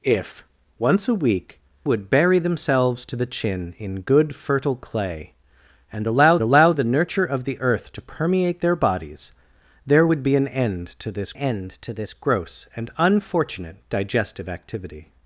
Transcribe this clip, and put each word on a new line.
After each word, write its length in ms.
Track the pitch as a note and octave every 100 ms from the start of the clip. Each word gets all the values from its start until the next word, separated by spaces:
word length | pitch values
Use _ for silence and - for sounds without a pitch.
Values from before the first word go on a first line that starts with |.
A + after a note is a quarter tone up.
"If, 400 | C#3 G#2+ - - _ _ _ _
once 280 | A#2 G3 -
a 60 |
week, 460 | A3 C#3 F#2+ - - _ _ C#3+
would 240 | A2+ G2
bury 300 | C3+ F3 F#3
themselves 680 | E3+ E3+ - C3 B2+ B2 -
to 100 | A#2+
the 100 | B2
chin 500 | - A2 F#2+ E2+ E2+
in 240 | G2+ F#2+
good 340 | F#2 C#3 D#3 C3+
fertile 400 | - C#3 C#3+ B2+
clay, 580 | - A2+ G2 D#2+ D2+ _ _ _ _ _ _
and 160 | G#2+ G#2+
allow 300 | A#2+ D#3 E3+
allow 300 | A2+ C#3 E3
the 120 | D3+
nurture 420 | A#2 C3+ F3 -
of 200 | F3 C3+
the 140 | B2+ B2+
earth 340 | C3 A2 -
to 80 | -
permeate 600 | - - E3 F#3 F3+ F3
their 140 | E3+
bodies 560 | E3+ A#2 F#2 D#2 D2+ - _ _ _ _ _ -
there 200 | D3
would 180 | E3 D#3
be 140 | C3+ C#3
an 100 | C#3
end 400 | C3+ A#2+ F2+ F2
to 240 | - A2+
this 220 | G2 F#2+
end 380 | - C#3 G#2+ F#2
to 220 | - -
this 200 | A2 G#2
gross 560 | - C#3+ A2+ E2 - - -
and 140 | A#2 -
unfortunate 800 | F3 G3+ - E3+ D3+ - E2+ G2 _
digestive 580 | G#2 G2+ A#2 G2+ - F#2
activity. 600 | F2 - A2 F2+ D#2 D#2+ _